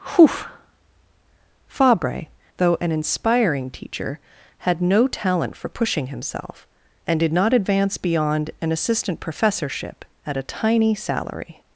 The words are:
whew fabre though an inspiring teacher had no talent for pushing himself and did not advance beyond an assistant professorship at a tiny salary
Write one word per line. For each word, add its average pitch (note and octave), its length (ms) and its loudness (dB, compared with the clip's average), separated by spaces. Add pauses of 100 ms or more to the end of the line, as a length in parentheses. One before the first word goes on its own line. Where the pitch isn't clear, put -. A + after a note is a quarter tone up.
(140)
whew E4 140 10 (1400)
fabre D#3+ 600 2 (300)
though F3 240 4
an E3+ 100 0
inspiring D#3 800 0
teacher - 480 -8 (400)
had F3 220 0
no G3 260 4
talent F#3 480 -2
for - 140 -10
pushing - 380 -2
himself - 600 -10 (400)
and E3 120 0
did D#3 140 2
not G3 200 2
advance G3 440 2
beyond D#3 540 0 (100)
an D#3+ 100 0
assistant E3+ 480 -2
professorship - 880 -4 (200)
at C#3+ 120 -4
a C3+ 60 -4
tiny A3 500 2
salary - 720 -6 (120)